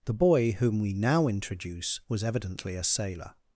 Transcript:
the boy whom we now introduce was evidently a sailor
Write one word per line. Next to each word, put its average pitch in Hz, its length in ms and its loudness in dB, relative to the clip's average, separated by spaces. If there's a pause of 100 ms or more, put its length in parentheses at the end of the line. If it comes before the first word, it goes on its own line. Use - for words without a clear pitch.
the 120 100 -2
boy 123 380 4
whom 107 260 2
we 101 140 0
now 135 340 2
introduce 90 800 -6
was 107 140 0
evidently 98 520 -4
a 90 80 -6
sailor 95 520 -4 (200)